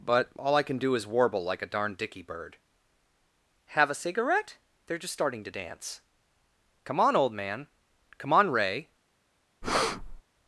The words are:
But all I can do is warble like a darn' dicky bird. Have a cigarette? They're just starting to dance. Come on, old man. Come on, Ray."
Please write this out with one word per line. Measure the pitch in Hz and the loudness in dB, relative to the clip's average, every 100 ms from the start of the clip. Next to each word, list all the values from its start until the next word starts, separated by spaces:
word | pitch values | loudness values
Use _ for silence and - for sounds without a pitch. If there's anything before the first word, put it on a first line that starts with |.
But | - 120 123 - | 2 2 2 -4
all | 139 | 2
I | 147 | 2
can | 143 131 | 2 -2
do | 131 | 0
is | 123 | 0
warble | 101 120 120 101 | 2 4 4 2
like | 87 92 | -2 -4
a | 92 | -2
darn' | 107 104 | -2 -2
dicky | 95 110 95 | -4 -8 -10
bird. | 87 85 82 - _ _ _ _ _ _ _ _ _ _ _ | -12 -12 -12 -18 _ _ _ _ _ _ _ _ _ _ _
Have | 156 147 | 2 2
a | |
cigarette? | 143 175 190 247 381 415 - _ _ _ | 2 -4 -2 2 0 0 -18 _ _ _
They're | 165 | -8
just | 175 | -8
starting | - 151 120 | -2 -2 -2
to | 98 | -10
dance. | 98 85 - - - _ _ _ _ _ _ _ _ | -10 -10 -12 -12 -14 _ _ _ _ _ _ _ _
Come | - 156 | -6 2
on, | 240 | 4
old | 220 131 | 4 2
man. | 104 98 110 147 _ _ _ _ - | 0 -6 -6 -10 _ _ _ _ -12
Come | 139 | 4
on, | 165 202 | 4 6
Ray." | 117 95 110 165 _ _ _ _ _ _ _ - - - - - - _ _ | 2 2 -2 -8 _ _ _ _ _ _ _ -2 0 -2 -4 -10 -14 _ _